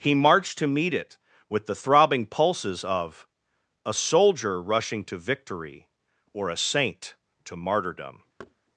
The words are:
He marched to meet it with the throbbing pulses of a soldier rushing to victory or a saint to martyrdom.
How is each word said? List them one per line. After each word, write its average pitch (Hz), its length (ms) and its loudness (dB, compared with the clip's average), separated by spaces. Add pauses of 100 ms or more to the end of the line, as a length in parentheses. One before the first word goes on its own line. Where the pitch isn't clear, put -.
He 147 140 2
marched 151 420 4
to 156 100 0
meet 151 280 -2
it - 240 -8 (280)
with 104 200 -2
the 101 80 -2
throbbing 139 500 4
pulses 151 580 -2
of 90 440 -6 (580)
a 107 80 -4
soldier 139 640 2
rushing 107 440 -2
to 98 140 -10
victory 85 720 -10 (440)
or 98 160 -4
a 85 80 -4
saint - 560 -4 (320)
to 90 100 -14
martyrdom. 87 680 -6 (520)